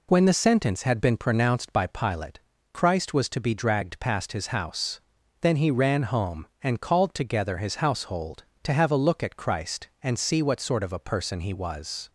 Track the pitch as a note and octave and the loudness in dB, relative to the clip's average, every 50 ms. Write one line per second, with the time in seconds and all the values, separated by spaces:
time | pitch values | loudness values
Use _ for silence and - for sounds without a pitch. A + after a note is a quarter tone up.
0 | _ - F#3 F3+ F#3 F#3+ F3+ - - A3+ A#3 G#3+ - A#2+ F#2 - - C3 B2 A2 | _ 4 4 6 6 6 4 6 4 4 4 6 4 0 -2 0 0 0 0 2
1 | - C3 A#2 - - B2+ A2+ A2+ A#2+ B2 B2 A#2 - - _ A2 F#2 - - - | 2 2 2 2 0 2 2 4 4 2 2 0 -2 -2 _ -2 -2 -2 -4 -4
2 | B2+ G#2 F2+ D#2+ D#2 C2+ - - _ _ _ _ _ _ - - - F3 F#3 F#3+ | -2 -2 -2 -4 -8 -10 -14 -20 _ _ _ _ _ _ -4 2 2 2 4 2
3 | - - - C#3+ A#2+ - - C3 G#2 B2 A2 - - A2+ G#2+ G#2 F#2 F2+ - - | -2 0 0 0 0 0 -4 -2 -2 -2 -2 0 0 0 0 0 -2 -6 -10 -6
4 | - B2+ A2 F#2+ - - - G#2 - - - G#2+ F2 D#2+ - - - - - - | -4 -2 -2 -2 -4 -6 -8 -8 -6 -4 -4 -4 -4 -6 -6 -6 -6 -6 -8 -12
5 | _ _ _ _ _ _ _ _ - E3+ E3 C#3 D#3 D#3 C3 A#2+ C3+ C3+ C#3 C#3+ | _ _ _ _ _ _ _ _ 0 2 2 4 2 2 4 4 4 4 2 0
6 | C#3 F#2+ C3+ A#2 G2+ F2 E2+ D#2 D2+ _ _ _ - C3+ A#2+ - - - E3+ F3+ | 0 0 0 0 0 -2 -4 -8 -12 _ _ _ -2 -2 -2 -2 0 2 4 4
7 | G3 F3+ _ - C#3 G#2+ - G#2+ G2 G2 F#2 E2+ G#2 G2 - - D#3 D3 A#2+ - | 4 2 _ -6 -4 -2 -2 -2 0 -2 -4 -4 -4 -6 -4 -2 0 0 0 -2
8 | - - G2 F2 D#2+ D#2+ - - - _ _ _ _ - C#3 D3+ E3 D3 D3+ C3+ | -6 -6 -6 -6 -6 -8 -10 -16 -20 _ _ _ _ -2 2 2 2 4 2 2
9 | C3+ E3 E3 - - G2 - - - B2+ G2 E2 E2 - - - - _ _ _ | 2 2 0 0 -4 -6 -6 -6 -4 -2 -2 -2 -4 -8 -10 -12 -12 _ _ _
10 | - C3 A#2+ - - - E3 D#3+ D3+ C#3 B2+ - - - B2+ A2 G2 F2+ F#2 F2 | -4 -4 -2 -2 -2 0 0 0 2 0 -2 -2 -2 -2 -2 -2 -2 -4 -6 -8
11 | _ - A2+ F#2+ - - G2 F2 E2 G2+ F#2+ F2+ F2+ E2+ D#2 D2 D2 - - - | _ -4 -4 -2 -2 -4 -6 -6 -4 -6 -6 -4 -6 -6 -6 -8 -10 -10 -10 -10
12 | - - | -10 -12